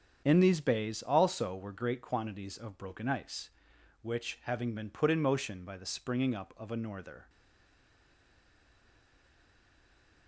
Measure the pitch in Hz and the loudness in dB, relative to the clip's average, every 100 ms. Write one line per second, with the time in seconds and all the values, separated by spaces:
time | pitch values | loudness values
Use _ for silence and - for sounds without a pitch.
0 | _ _ 139 170 185 165 143 110 107 110 | _ _ 6 8 8 6 2 0 -2 -6
1 | - 147 180 - 98 95 101 101 120 127 | 2 4 4 2 -4 -4 -8 -4 -2 -2
2 | - 120 110 101 98 - 113 98 98 92 | -2 -4 -4 -8 -10 -10 -12 -10 -12 -6
3 | 120 127 - - - _ _ - - _ | -2 -2 -4 -14 -14 _ _ -20 -20 _
4 | 113 117 - - - 120 120 110 107 - | -4 -4 -4 -8 -6 -2 -2 -4 -8 2
5 | 151 160 143 135 - 95 90 95 92 - | 4 4 4 2 -2 -8 -10 -10 -10 -8
6 | - 123 131 107 95 - 107 117 113 98 | -2 0 0 0 -6 -12 -8 -6 -6 -8
7 | 85 65 - _ _ _ _ _ _ _ | -10 -16 -20 _ _ _ _ _ _ _
8 | _ _ _ _ _ _ _ _ _ _ | _ _ _ _ _ _ _ _ _ _
9 | _ _ _ _ _ _ _ _ _ _ | _ _ _ _ _ _ _ _ _ _
10 | _ _ | _ _